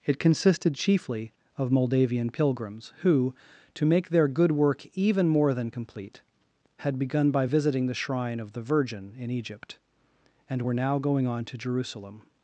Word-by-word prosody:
It 145 Hz, -2 st, 0 dB
consisted 170 Hz, 0 st, +4 dB
chiefly 125 Hz, -, -1 dB, 0.2 s
of 130 Hz, -2 st, -2 dB
Moldavian 125 Hz, -2 st, +2 dB
pilgrims, 120 Hz, -6 st, -3 dB
who 135 Hz, -8 st, +3 dB, 0.4 s
to 150 Hz, -, -2 dB
make 175 Hz, +3 st, +3 dB
their 165 Hz, -3 st, +5 dB
good 160 Hz, +5 st, +3 dB
work 145 Hz, -2 st, +1 dB
even 195 Hz, -3 st, +3 dB
more 150 Hz, -3 st, +4 dB
than 120 Hz, -2 st, -4 dB
complete 115 Hz, -4 st, -12 dB, 0.6 s
had 140 Hz, -2 st, -3 dB
begun 145 Hz, +2 st, +1 dB
by 140 Hz, -2 st, +2 dB
visiting 135 Hz, -1 st, +1 dB
the 125 Hz, -, -3 dB
shrine 125 Hz, -3 st, -3 dB
of 105 Hz, -2 st, -11 dB
the 120 Hz, -, -9 dB
Virgin 115 Hz, -7 st, -2 dB
in 120 Hz, -1 st, -8 dB
Egypt, 110 Hz, -4 st, -8 dB, 0.7 s
and 130 Hz, -2 st, -3 dB
were 125 Hz, 0 st, -2 dB
now 135 Hz, +3 st, 0 dB
going 140 Hz, -2 st, +1 dB
on 120 Hz, -1 st, -3 dB
to 125 Hz, -, -11 dB
Jerusalem. 115 Hz, -4 st, -6 dB
130 Hz, 165 wpm, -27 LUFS, 120-150 Hz, 0.7 s, their